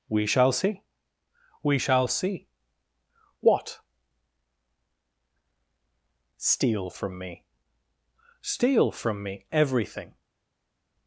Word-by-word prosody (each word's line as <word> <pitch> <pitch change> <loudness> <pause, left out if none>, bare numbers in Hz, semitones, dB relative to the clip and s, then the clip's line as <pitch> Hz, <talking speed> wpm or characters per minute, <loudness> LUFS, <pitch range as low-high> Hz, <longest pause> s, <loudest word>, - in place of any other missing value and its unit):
We 105 -1 +1
shall 125 +5 +4
see! 195 +7 -1 0.8
We 145 -2 +3
shall 130 -1 +2
see! 185 +10 -2 0.9
What! - - +2 2.6
Steal 105 -7 +1
from 95 0 -7
me! 90 -2 -11 1.0
Steal 275 - +2
from 105 -3 -4
me 100 -1 -8
everything! 135 - 0
125 Hz, 75 wpm, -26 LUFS, 100-155 Hz, 2.6 s, shall